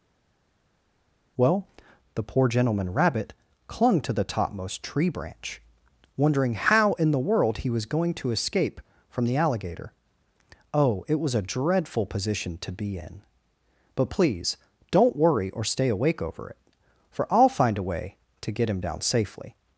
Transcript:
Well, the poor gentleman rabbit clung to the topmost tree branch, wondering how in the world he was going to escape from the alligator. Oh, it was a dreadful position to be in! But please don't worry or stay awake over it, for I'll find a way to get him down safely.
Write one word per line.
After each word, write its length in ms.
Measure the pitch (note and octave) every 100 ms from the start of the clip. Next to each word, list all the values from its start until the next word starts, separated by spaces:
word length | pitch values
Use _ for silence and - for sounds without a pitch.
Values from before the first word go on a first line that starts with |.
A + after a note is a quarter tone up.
| _ _ _ _ _ _ _ _ _ _ _ _ _ -
Well, 320 | B2 F#3+ - - - _ _
the 80 | -
poor 260 | A2 C3 B2+
gentleman 440 | A#2+ B2 G#2 F#2
rabbit 420 | G2+ F3 A#2+ - - _ _ -
clung 320 | - B3 F3+
to 100 | -
the 120 | G#2+
topmost 580 | G2 - G2+ G2+ F#2 -
tree 280 | - C#3+ E3+
branch, 520 | - D#2 - - - _ _ _ _ _ -
wondering 380 | D3+ C#3 B2+
how 400 | A2 - A3 G#3+
in 180 | F3 D#3
the 80 | C#3+
world 380 | C#3+ A3 A#2 A2+
he 120 | C3
was 140 | A#2
going 300 | A2 D3+ E3+
to 160 | E3+ C3
escape 500 | A2+ - G3 B2+ - - _ _
from 160 | - A#2+
the 100 | C3
alligator. 560 | D#3+ A2+ F#2+ E2+ E2 _ _ _ _ _ _ - _
Oh, 320 | D3 C#3 G2 -
it 120 | D3+
was 140 | D3+
a 80 | B2
dreadful 640 | F#2 C3 C#3+ F#3+ D#3 A#2+ G2
position 520 | G#2 G2+ G2+ - E2+
to 140 | -
be 260 | F#2 G#2 F#2+
in! 240 | D#2+ F#2 _ _ _ _ _ _ _ -
But 140 | B2+
please 460 | - E3+ F2+ - - _ _ _
don't 260 | E3+ B3 -
worry 340 | E3 B2+ F#2+
or 140 | -
stay 240 | G#2+ - C3
awake 340 | G2 E3 E3
over 260 | E2 - -
it, 100 | - _ _ _ _ _
for 160 | - -
I'll 180 | G3+ B3+
find 300 | - B2 G2
a 40 |
way 340 | F#2 E2+ E2 _ _ _
to 100 | -
get 180 | G#2+ A2+
him 100 | F#2+
down 220 | F2 D#2+
safely. 560 | - A#2+ G2+ - - _ _